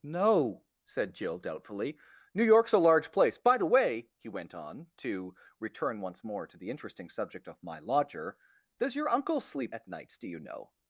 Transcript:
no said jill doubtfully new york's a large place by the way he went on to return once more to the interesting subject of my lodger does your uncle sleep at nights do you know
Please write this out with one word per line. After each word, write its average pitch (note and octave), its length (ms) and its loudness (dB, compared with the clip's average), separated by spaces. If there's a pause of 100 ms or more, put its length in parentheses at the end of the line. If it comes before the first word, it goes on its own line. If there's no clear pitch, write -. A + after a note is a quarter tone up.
no E3 600 2 (200)
said G2+ 300 -4
jill E2+ 240 -6
doubtfully G2+ 580 -8 (380)
new G3+ 100 2
york's A3+ 300 8
a G#3 60 6
large D#3+ 320 6
place D#3 260 4
by B3 220 4
the - 80 2
way F3 500 2
he - 120 -14
went F2+ 260 -8
on F2+ 320 -10 (100)
to F#2 380 -6 (240)
return A2 420 -6
once F2+ 220 -8
more G2+ 240 -8
to - 100 -20
the F2+ 140 -8
interesting G#2 360 -10
subject F#2+ 400 -8
of - 140 -18
my E2 160 -10
lodger F2 640 -2 (400)
does B3+ 160 -2
your D4+ 140 -4
uncle C#4+ 300 0
sleep C3 360 -6
at A2+ 160 -12
nights E2 320 -12
do A2 80 -10
you E2+ 120 -10
know A#1 320 -14 (180)